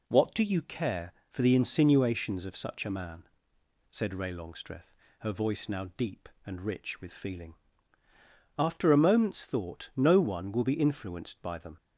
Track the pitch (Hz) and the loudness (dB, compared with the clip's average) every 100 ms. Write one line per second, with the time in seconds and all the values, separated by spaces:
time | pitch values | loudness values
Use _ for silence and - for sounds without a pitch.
0 | _ 120 - - 208 180 - - 156 92 | _ 4 4 0 0 0 -2 -4 -2 -2
1 | 85 _ _ - 123 127 123 - 147 143 | -6 _ _ 2 4 6 4 4 6 6
2 | 123 117 - 95 92 - - - 107 98 | 4 0 -4 -6 -8 -8 -10 -8 -8 -6
3 | 87 82 _ _ _ _ _ _ _ - | -8 -12 _ _ _ _ _ _ _ -6
4 | 104 95 92 90 82 82 - 82 _ _ | -4 -4 -6 -6 -10 -12 -12 -14 _ _
5 | _ _ 107 98 110 104 - 98 95 - | _ _ -8 -2 -2 -2 -4 -6 -6 -4
6 | 113 - - _ - 92 98 98 - - | -6 -6 -20 _ -12 -8 -6 -6 -10 -12
7 | 90 - 98 87 82 82 _ _ _ _ | -14 -10 -10 -10 -12 -18 _ _ _ _
8 | _ _ _ _ _ - 160 - 170 147 | _ _ _ _ _ -4 -4 2 4 6
9 | 165 233 220 - - 127 87 - - - | 6 4 2 -4 -4 -4 -4 -10 -10 2
10 | 139 190 139 90 95 110 120 139 151 143 | 4 6 4 -2 -2 -2 0 2 0 0
11 | 95 87 85 - 87 85 82 80 _ | -8 -8 -8 -8 -8 -8 -10 -16 _